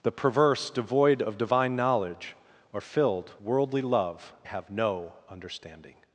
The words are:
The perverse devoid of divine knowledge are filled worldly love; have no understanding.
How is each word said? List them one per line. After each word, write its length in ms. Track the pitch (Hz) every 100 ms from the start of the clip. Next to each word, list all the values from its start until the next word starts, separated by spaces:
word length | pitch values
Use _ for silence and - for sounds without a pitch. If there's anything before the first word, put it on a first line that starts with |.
The 80 | -
perverse 580 | - 139 117 151 131 -
devoid 520 | 127 110 131 143 131
of 160 | 110 104
divine 380 | 113 127 127
knowledge 600 | 123 127 120 90 85 - - _ - _
are 80 | 104
filled 540 | - 151 135 92 - -
worldly 420 | 104 131 139 135
love; 500 | 127 123 90 82 - -
have 260 | - 98 90
no 440 | 101 110 92 85 - -
understanding. 680 | 92 87 - 82 80 76 - _